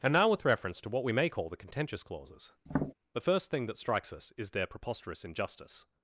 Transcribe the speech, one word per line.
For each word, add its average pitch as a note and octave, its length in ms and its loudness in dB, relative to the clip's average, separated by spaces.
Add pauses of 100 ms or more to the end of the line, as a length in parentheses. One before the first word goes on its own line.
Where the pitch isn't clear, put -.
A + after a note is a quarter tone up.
"And C3+ 100 4
now G3 160 6
with - 160 2
reference G#2+ 360 4
to - 80 -6
what B2+ 140 0
we B2+ 80 2
may C#3 180 4
call E2 200 -4
the F2 80 -6
contentious C3 440 -6
clauses: C#2+ 520 -12 (580)
the A#2 80 -4
first F3+ 300 2
thing C3 160 0
that G#2+ 100 -4
strikes - 380 0
us - 240 -8
is G#2+ 140 -4
their F#2+ 140 0
preposterous - 560 -8
injustice. - 640 -6 (200)